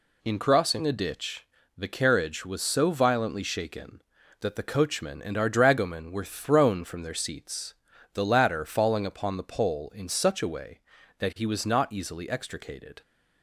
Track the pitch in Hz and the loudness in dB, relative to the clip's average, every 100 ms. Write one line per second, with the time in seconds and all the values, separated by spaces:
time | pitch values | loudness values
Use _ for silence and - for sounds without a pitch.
0 | _ _ 113 104 - 139 - - 151 120 | _ _ -4 -2 4 4 4 -2 -2 -2
1 | 92 - - - _ _ _ - 98 - | -4 -4 -10 -10 _ _ _ -10 -10 0
2 | 131 117 80 78 92 92 - - 165 151 | 4 4 2 -6 -8 -4 -2 2 2 4
3 | 123 120 110 101 95 - 85 - - - | 2 4 -2 -4 -4 -6 -6 -10 -14 -18
4 | _ _ _ _ 104 - - 139 151 - | _ _ _ _ -6 -6 -4 0 0 0
5 | 76 71 - 104 110 113 127 131 92 82 | -8 -8 -4 0 2 6 6 6 0 -4
6 | 80 95 - - - 151 135 92 82 87 | -8 -8 -8 -10 4 6 8 4 -4 -8
7 | 82 80 - 76 - - - _ _ - | -8 -6 -6 -8 -10 -10 -12 _ _ -20
8 | _ - 101 120 120 80 78 - 110 110 | _ -4 4 4 4 2 -2 2 2 2
9 | 98 - 101 95 - - 101 76 76 104 | -2 -4 -4 -4 -6 -2 0 -2 -8 -12
10 | 92 - 185 190 92 73 64 - _ - | -6 0 0 0 -6 -6 -12 -18 _ -20
11 | - _ 98 98 110 107 107 120 135 101 | -20 _ -4 -2 -2 -2 0 0 0 -4
12 | 87 82 87 131 - - - 67 - - | -8 -8 -6 -6 -6 -12 -12 -14 -14 -20
13 | _ _ _ _ | _ _ _ _